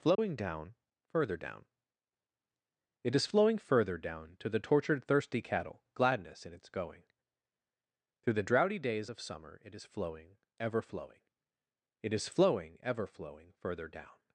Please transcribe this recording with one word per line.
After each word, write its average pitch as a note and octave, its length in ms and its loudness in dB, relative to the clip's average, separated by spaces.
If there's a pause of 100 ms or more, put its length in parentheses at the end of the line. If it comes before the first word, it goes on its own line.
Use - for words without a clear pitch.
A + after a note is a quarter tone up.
Flowing F#3+ 340 2
down, F2+ 380 -6 (360)
further A#2 280 0
down; A1+ 280 -12 (1400)
It B2 120 0
is C#3 120 4
flowing G#3+ 320 4
further F#2+ 400 2
down E2 400 -10
To A2+ 100 -6
the G#2+ 100 0
tortured D3 460 2
thirsty C#3 380 0
cattle, F2 420 -6 (100)
gladness B2 520 0
in E2+ 80 -14
its - 180 -20
going; E2+ 320 -6 (1200)
Through A#2+ 120 2
the G#2 120 0
droughty B2 320 4
days G#2+ 320 -4
of A#2 140 -14
summer D#2+ 420 -14
it G2+ 100 -18
is G#2 120 -16
flowing, E2+ 500 -8 (240)
ever A2+ 220 0
flowing D2 400 -12 (800)
It G#2 100 -2
is G#2+ 160 -2
flowing, G#2 540 2
ever A2+ 240 -4
flowing, D#2+ 520 -14
further E2+ 300 -6
down. D#2+ 280 -16 (180)